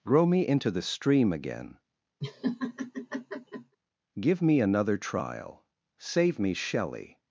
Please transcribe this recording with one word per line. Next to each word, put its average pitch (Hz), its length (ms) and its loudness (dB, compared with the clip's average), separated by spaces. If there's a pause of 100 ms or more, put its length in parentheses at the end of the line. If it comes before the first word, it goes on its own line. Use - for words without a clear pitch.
Grow 147 220 6
me 180 220 2
into 135 240 2
the 87 100 -2
stream 135 500 2
again, 64 460 -6 (2500)
Give 160 240 0
me 156 200 4
another 101 360 2
trial, - 680 -8 (340)
Save 175 420 0
me, 95 140 0
Shelley! 71 680 -6 (120)